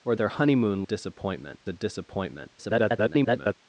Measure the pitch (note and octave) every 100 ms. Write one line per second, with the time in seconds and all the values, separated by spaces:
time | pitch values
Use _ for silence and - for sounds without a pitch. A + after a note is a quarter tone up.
0 | B2 A2+ G#2+ - D3 C3 A2 G2 F#2+ G#2
1 | F#2+ - G2 E2 D2 C#2+ - F2+ G#2 -
2 | F2 G2+ F#2 D2 - _ G#2 A2 G#2+ A#2
3 | G#2 D3 C3 B2 B2 -